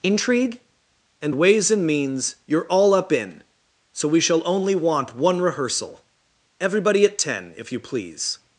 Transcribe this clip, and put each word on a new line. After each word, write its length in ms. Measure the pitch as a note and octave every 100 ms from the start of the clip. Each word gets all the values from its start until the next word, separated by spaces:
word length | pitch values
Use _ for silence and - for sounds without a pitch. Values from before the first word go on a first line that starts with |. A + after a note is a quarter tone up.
Intrigue, 560 | F#3+ G#3 - B3 B3+ A3+ _ _ _ _ _ _
and 140 | D3+
Ways 360 | C3+ F3+ A3 F#3
and 160 | G#3+
Means, 520 | E3 D3 C#3 C3+ B2+ - -
you're 180 | D3+
all 280 | - F#3 G3+
up 180 | F#3+ F#3+
in, 320 | C#3+ G2 D#2+ _ _ _ _ _
so 160 | - D3+
we 120 | D#3+
shall 220 | D#3+ E3
only 300 | E3 G3 F#3+
want 400 | F#3+ D#3+ D3+ B2+
one 260 | A#2+ E3+ F3+
rehearsal. 600 | F3+ D3+ B2+ - E2+ - _ _ _ _ _ _
Everybody 440 | F#3+ G#3 E3+ G3+
at 120 | G3+ -
ten, 360 | D3 G#2 F2+ E2
if 140 | A#2
you 80 | B2
please. 600 | - B2+ F2 D#2 - - _